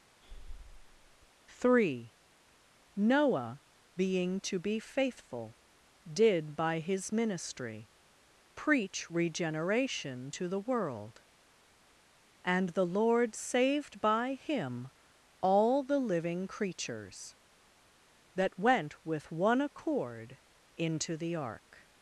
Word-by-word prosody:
Three 185 - +3 0.8
Noah 205 - +3 0.4
being 185 0 0
to 190 - -2
be 210 +5 -2
faithful, 130 - -4 0.5
did 160 -5 +4
by 165 0 0
his 190 +4 -3
ministry, 135 - -4 0.6
preach 250 - +1
regeneration 165 - -1
to 180 +4 -5
the 195 +2 -2
world; 165 - -4 1.2
and 180 +1 +2
the 185 +2 +1
Lord 225 +5 +3
saved 265 -3 +1
by 225 +5 +2
him 165 - -5 0.5
all 215 +9 +5
the 285 +1 +1
living 175 -4 -2
creatures, 125 - -7 1.0
that 190 0 0
went 205 -9 +2
with 160 -2 -5
one 210 +10 +3
accord 130 - -4 0.4
into 165 0 -2
the 170 +1 -4
ark. 135 -10 -9
185 Hz, 90 wpm, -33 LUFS, 155-230 Hz, 1.2 s, all